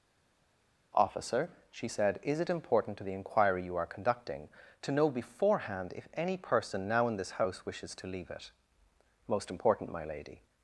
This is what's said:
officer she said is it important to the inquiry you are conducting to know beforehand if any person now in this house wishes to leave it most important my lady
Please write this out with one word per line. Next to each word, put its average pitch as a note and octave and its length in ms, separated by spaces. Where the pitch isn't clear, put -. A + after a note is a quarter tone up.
officer A#2+ 560
she - 160
said G#2 380
is D3 160
it E3+ 100
important A#2+ 480
to - 60
the G2 100
inquiry F#2+ 500
you F2+ 120
are E2+ 100
conducting F#2 640
to - 100
know D3 180
beforehand A#2+ 880
if - 180
any F3+ 240
person G#2+ 500
now A#2 200
in A2+ 100
this F#2 140
house - 340
wishes - 300
to - 120
leave F#2 240
it - 200
most G#2 220
important G2 420
my E2 120
lady D2+ 380